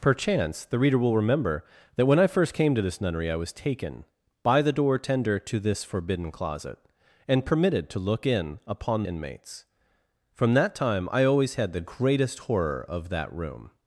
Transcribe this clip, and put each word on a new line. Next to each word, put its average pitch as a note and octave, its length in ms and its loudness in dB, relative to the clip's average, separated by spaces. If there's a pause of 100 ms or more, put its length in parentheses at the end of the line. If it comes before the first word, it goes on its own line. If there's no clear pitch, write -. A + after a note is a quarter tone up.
Perchance, C3 640 0
the A#2+ 140 -2
reader C3+ 180 4
will A#2+ 180 2
remember G#2+ 480 2 (320)
that B2+ 120 4
when C#3 100 6
I F#3 80 6
first F3+ 300 2
came D3+ 180 4
to A2+ 80 2
this F#2 180 -2
nunnery, E2 300 -2
I D#2+ 60 -2
was E2+ 180 -6
taken D#2+ 500 -6 (380)
by C3 220 4
the C#3+ 100 2
door C#3 240 2
tender A#2+ 400 0
to A2 220 -4
this G2+ 240 -2
forbidden F2 480 -4
closet, D2+ 480 -8 (480)
and C3 180 2
permitted D#3+ 460 2
to - 80 -4
look G2+ 260 -2
in F2+ 400 -2
upon A2 380 -4
inmates. D#2+ 640 -8 (680)
From A#2+ 220 2
that F3 200 2
time G2+ 380 -2
I C3 120 2
always C3+ 300 2
had G2+ 180 -2
the F2 80 -4
greatest C3 580 -2
horror D#2 500 -2
of E2+ 220 -6
that D#2 200 -4
room. C2+ 420 -10 (140)